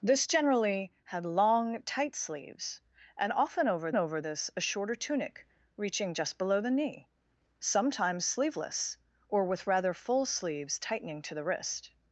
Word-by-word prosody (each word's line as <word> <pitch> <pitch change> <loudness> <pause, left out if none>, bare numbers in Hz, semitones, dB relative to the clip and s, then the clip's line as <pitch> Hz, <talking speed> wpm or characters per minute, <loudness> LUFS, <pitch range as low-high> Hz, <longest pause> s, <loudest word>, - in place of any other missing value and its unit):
This 265 +5 +6
generally 235 - +3
had 175 -1 -6
long 225 +6 +4
tight 280 +2 -2
sleeves, - - -6 0.4
and - - +1
often 335 -3 +2
over 165 -2 0
over 160 -2 +1
this 155 0 -3
a - - 0
shorter 200 +5 0
tunic, 290 +4 -4 0.3
reaching 200 -3 -1
just 160 -2 -2
below 195 +1 +3
the 245 +4 -1
knee, 285 +3 -1 0.5
sometimes 180 -10 +2
sleeveless, 290 +4 0 0.3
or 200 -2 +3
with 185 +1 -2
rather 185 -2 +3
full 255 +8 +1
sleeves 150 - -1
tightening 215 -10 -5
to 160 - -8
the 150 -1 -6
wrist. - - -2
200 Hz, 150 wpm, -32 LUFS, 175-255 Hz, 0.5 s, This